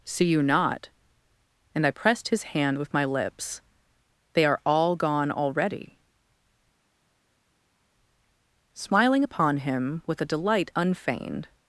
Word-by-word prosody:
See 180 - 0
you 160 -3 +3
not," 140 0 +1 0.9
and 155 -1 +2
I 140 - +4
pressed 220 - +1
his 225 -7 -3
hand 140 -2 +1
with 145 0 -7
my 145 -1 +2
lips, 135 -1 -4 0.7
"they 165 - +5
are 145 - +2
all 160 +4 +3
gone 150 -3 0
already?" 145 +7 -3 2.8
smiling 250 +7 +3
upon 160 - +1
him 140 +3 -4
with 160 -1 -4
a - - -1
delight 175 +5 0
unfeigned. 180 +2 -3
155 Hz, 120 wpm, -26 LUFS, 145-180 Hz, 2.8 s, they